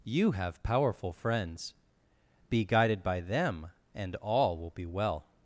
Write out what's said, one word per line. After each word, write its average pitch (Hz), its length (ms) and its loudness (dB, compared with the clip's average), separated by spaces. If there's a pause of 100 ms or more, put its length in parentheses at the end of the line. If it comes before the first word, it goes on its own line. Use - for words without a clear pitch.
You 170 280 2
have 90 320 -4
powerful 117 500 0
friends. 98 600 -4 (760)
Be 113 160 2
guided 110 380 4
by 92 160 0
them, 92 480 -2 (260)
and 92 220 -6
all 107 420 2
will 82 140 -8
be 90 140 -10
well." 87 460 -4 (140)